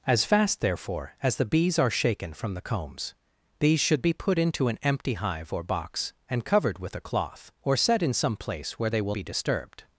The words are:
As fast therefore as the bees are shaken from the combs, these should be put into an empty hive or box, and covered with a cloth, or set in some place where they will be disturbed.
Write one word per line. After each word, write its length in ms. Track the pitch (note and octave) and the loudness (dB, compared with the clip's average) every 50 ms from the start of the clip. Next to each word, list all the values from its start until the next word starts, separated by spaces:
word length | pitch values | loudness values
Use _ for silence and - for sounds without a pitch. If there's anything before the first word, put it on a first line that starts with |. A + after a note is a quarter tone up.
| _ | _
As 180 | - B2 A2 - | 2 2 2 4
fast 360 | - G#3 G#3 G#3+ G3 - _ | 4 4 4 4 2 0 _
therefore 540 | - G2 F2+ - - - F#2 D#2+ C#2 - - _ | 0 0 0 -2 -4 -6 -6 -6 -6 -8 -10 _
as 140 | - C3 - | -2 -2 0
the 100 | - C3 | 0 0
bees 320 | G#2+ - D#3+ E3+ F3+ E3 | 2 2 2 2 2 2
are 140 | - C#3 A#2 | 2 2 2
shaken 420 | - - - B2+ G#2 - F#2+ E2 D#2 | 2 2 2 0 0 0 -6 -10 -8
from 220 | - - G#2 F#2+ | -6 -6 -4 -4
the 60 | F2+ | -6
combs, 520 | - - A#2+ F#2+ D2+ C#2 - - - - - _ _ _ _ _ _ _ _ _ | -4 -2 -2 -2 -2 -6 -8 -10 -12 -12 -12 _ _ _ _ _ _ _ _ _
these 200 | D3 D3+ D#3+ D3+ | 2 2 4 2
should 220 | - - D#3+ C3 | 2 2 2 2
be 120 | A#2 E3+ E3 | 2 0 0
put 260 | - - - F#3 E3 | 0 0 0 2 2
into 280 | E3 E3+ - - C#3 | 2 0 2 2 0
an 120 | A#2+ A2+ - | 0 0 0
empty 320 | - C#3+ C#3 C#3 - - A2+ | 0 0 0 0 -2 -4 -4
hive 400 | F2 G2+ G2 E2 D#2+ E2 - - | -2 -2 -4 -4 -4 -6 -4 -4
or 80 | F2 | -6
box, 520 | E2+ F2 G2 E2+ - - - - - - _ _ _ | -2 -2 -2 -2 -2 -6 -8 -8 -8 -8 _ _ _
and 160 | _ C3 A#2+ - | _ -4 -4 0
covered 360 | - G3+ G#3 D#3+ A2+ E2+ - | 2 2 4 4 2 -2 -2
with 160 | F2+ F2 - | -8 -6 -8
a 60 | F2 | -8
cloth, 500 | _ - - G#2 E2 C#2+ - - - - _ _ | _ -2 0 0 0 -2 -6 -16 -20 -20 _ _
or 160 | _ C3+ C3+ | _ 0 0
set 240 | B2+ - - A#3 G#3+ | 2 2 2 2 2
in 100 | F3+ C#3 | 2 0
some 240 | A#2+ - - C3 A2 | 0 0 0 0 -2
place 440 | - - - F#2+ D#2 D2+ - - - | -2 -4 -6 -6 -6 -6 -10 -4 -2
where 100 | A#2 A2 | -2 0
they 120 | A2 A2 | 0 0
will 140 | G2+ G2+ | 0 0
be 100 | G#2 G#2 | -2 -2
disturbed. 600 | E2+ - G2 - - - B2+ D#2+ B1+ - - - - _ _ | -4 -6 -6 -4 -2 0 -2 -2 -2 -8 -18 -20 -20 _ _